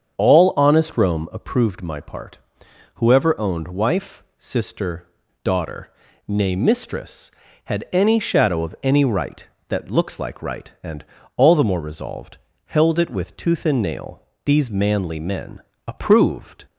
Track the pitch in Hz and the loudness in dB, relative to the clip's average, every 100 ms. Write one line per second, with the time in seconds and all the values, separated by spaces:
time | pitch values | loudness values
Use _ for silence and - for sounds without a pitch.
0 | _ - 107 151 185 - 143 156 160 - | _ 0 6 6 6 4 4 4 0 0
1 | 95 80 80 - - 127 113 90 85 73 | 2 2 -4 -10 -4 -2 0 -2 -8 -8
2 | - 60 - - _ _ - _ _ - | -10 -14 -14 -20 _ _ -20 _ _ -2
3 | 117 131 165 135 104 85 82 90 113 180 | 4 4 2 0 -2 -2 -6 -2 -2 -2
4 | - - _ _ - 123 - - 92 85 | -6 -20 _ _ -4 -4 -4 -6 -6 -6
5 | - _ _ _ 110 92 80 50 90 _ | -12 _ _ _ -2 -2 -2 -10 -16 _
6 | _ _ - 104 95 92 143 240 - - | _ _ -6 -2 0 0 0 0 -4 -10
7 | - - - _ _ _ - 104 - 180 | -10 -16 -18 _ _ _ -6 -6 -2 0
8 | 208 226 - 160 113 82 82 - 135 143 | 2 0 0 2 2 0 -4 -4 0 2
9 | 139 98 64 - - _ _ - - 123 | 2 0 -4 -10 -20 _ _ -6 0 -2
10 | 170 - 64 - 78 60 - _ 85 76 | -2 -6 -8 -6 -8 -8 -14 _ -10 -10
11 | - - - - 143 165 113 90 76 78 | -12 -20 -14 4 4 6 2 0 -4 -8
12 | 58 50 62 - _ _ _ 151 165 160 | -10 -10 -14 -20 _ _ _ 2 2 2
13 | 170 101 85 - 170 165 165 135 92 62 | -2 -4 -6 -4 -2 0 0 0 -2 -4
14 | 50 - _ _ - 147 127 98 104 104 | -10 -16 _ _ 0 0 0 0 0 0
15 | 87 80 82 95 50 - _ _ - - | -2 -4 -4 -6 -8 -16 _ _ -14 -10
16 | - 226 127 64 - - - | 2 4 4 -2 -12 -20 -20